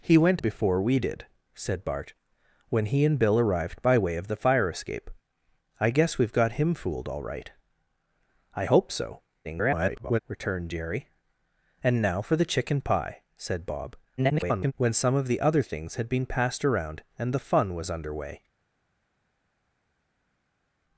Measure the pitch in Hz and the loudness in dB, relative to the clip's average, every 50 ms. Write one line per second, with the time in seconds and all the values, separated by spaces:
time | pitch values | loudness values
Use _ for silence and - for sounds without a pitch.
0 | _ - 165 160 160 180 190 170 - 110 - - 113 95 90 92 98 117 135 131 | _ 6 6 8 8 6 4 2 0 -2 0 2 2 2 2 2 2 2 2 2
1 | 104 76 50 - - _ _ _ _ _ _ - - - 98 87 - - 71 71 | 2 -2 -4 -6 -14 _ _ _ _ _ _ -10 -4 -4 -4 -4 -4 -4 -4 -4
2 | 73 - _ _ _ _ _ _ _ _ _ _ _ _ 120 113 104 101 123 139 | -6 -10 _ _ _ _ _ _ _ _ _ _ _ _ 0 0 0 2 2 2
3 | 147 151 156 127 117 104 104 117 120 104 92 85 80 80 - - - 123 127 120 | 4 4 4 4 4 4 4 4 4 2 2 0 -2 -4 -8 -2 2 4 4 4
4 | 98 85 82 85 90 104 107 - - 127 135 131 104 87 78 - - - - 58 | 4 2 -2 -4 -4 -6 -6 0 2 2 2 4 2 0 -2 -6 -8 -8 -8 -8
5 | _ - - - _ _ _ _ _ _ _ _ _ _ _ _ 107 117 123 143 | _ -12 -16 -16 _ _ _ _ _ _ _ _ _ _ _ _ 0 2 4 2
6 | 165 165 - - 123 107 - 123 113 113 - - 151 170 170 - - 92 76 64 | 2 2 2 0 -2 0 2 0 0 0 0 0 0 0 0 -2 -4 -4 -4 -4
7 | 65 71 65 73 67 58 71 67 - - - _ _ _ _ _ _ _ _ _ | -6 -6 -8 -6 -8 -8 -8 -10 -12 -14 -20 _ _ _ _ _ _ _ _ _
8 | _ _ _ _ _ _ _ _ _ _ _ - 98 85 120 175 - - - - | _ _ _ _ _ _ _ _ _ _ _ -6 0 4 4 4 4 2 -8 -6
9 | 58 55 - - _ _ _ _ _ 78 80 85 101 113 - 80 85 - - - | -6 -8 -8 -18 _ _ _ _ _ -10 -4 -2 0 0 0 0 0 -2 -2 -4
10 | - - 117 110 _ - 104 _ - 107 92 90 85 82 87 82 82 82 90 127 | -2 0 -2 -2 _ -4 -12 _ -4 -4 -4 -4 -4 -6 -6 -6 -6 -4 -6 -6
11 | - _ _ _ _ _ _ _ _ _ _ _ _ _ _ _ - 127 123 117 | -8 _ _ _ _ _ _ _ _ _ _ _ _ _ _ _ 0 0 2 2
12 | 110 98 87 98 104 - 165 156 170 - - 135 - - 143 139 - - 107 85 | 2 0 0 -2 0 -2 0 0 0 0 0 -2 0 0 -2 -2 0 0 0 0
13 | 60 50 - - _ _ _ _ - - 98 85 85 - 78 71 71 71 - - | 0 -6 -12 -14 _ _ _ _ -6 -6 -6 -6 -4 -6 -6 -6 -8 -10 -14 -18
14 | _ _ _ - 131 135 143 151 92 87 123 98 92 135 - - 127 117 113 - | _ _ _ 0 0 2 2 0 0 0 -2 0 0 -2 0 0 0 0 2 2
15 | - 127 131 139 135 123 120 - - 151 156 156 127 - - 76 80 82 - - | 0 2 0 0 0 0 -2 0 0 2 2 2 0 0 -4 -6 -6 -8 -6 -6
16 | 113 117 131 127 131 - - 131 120 127 - - - 143 120 98 80 78 78 78 | -4 -2 -2 -2 -2 -2 -2 -2 -2 -2 -2 -2 0 0 0 0 -2 -6 -10 -14
17 | - _ _ - 120 123 127 135 - - - 156 117 95 87 82 82 85 85 82 | -16 _ _ -6 -4 -4 -4 -4 -2 0 0 2 2 0 -4 -6 -4 -6 -6 -6
18 | 78 76 76 76 73 71 76 - _ _ _ _ _ _ _ _ _ _ _ _ | -6 -6 -6 -6 -8 -10 -12 -14 _ _ _ _ _ _ _ _ _ _ _ _
19 | _ _ _ _ _ _ _ _ _ _ _ _ _ _ _ _ _ _ _ _ | _ _ _ _ _ _ _ _ _ _ _ _ _ _ _ _ _ _ _ _
20 | _ _ _ _ _ _ _ _ _ _ _ _ _ _ _ _ _ _ _ | _ _ _ _ _ _ _ _ _ _ _ _ _ _ _ _ _ _ _